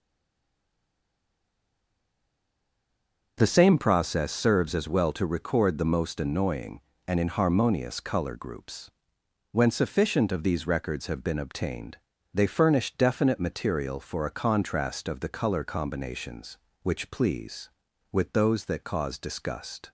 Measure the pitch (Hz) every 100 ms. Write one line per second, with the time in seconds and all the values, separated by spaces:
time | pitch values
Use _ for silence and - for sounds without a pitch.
0 | _ _ _ _ _ _ _ _ _ _
1 | _ _ _ _ _ _ _ _ _ _
2 | _ _ _ _ _ _ _ _ _ _
3 | _ _ _ - 110 - 185 160 113 90
4 | 85 85 76 - 117 101 78 85 78 90
5 | 82 - 90 82 - 123 101 76 80 85
6 | 82 - 73 80 95 73 55 - _ _
7 | - 87 85 - 92 92 117 87 62 -
8 | - 95 69 58 64 57 - - - _
9 | _ _ _ _ _ 110 120 - 120 -
10 | 208 156 107 92 87 85 78 82 - 76
11 | - 73 85 76 69 - 78 60 57 -
12 | _ _ _ 98 101 - 160 139 - -
13 | 127 - 135 123 85 - 110 80 67 67
14 | - 85 76 - 120 107 92 80 67 -
15 | - 67 80 - 113 90 71 85 73 67
16 | 65 62 - 58 - - _ _ 92 85
17 | - - 117 64 55 - - _ _ _
18 | _ 98 90 110 107 113 - 80 - 85
19 | 71 67 78 - - 62 - - -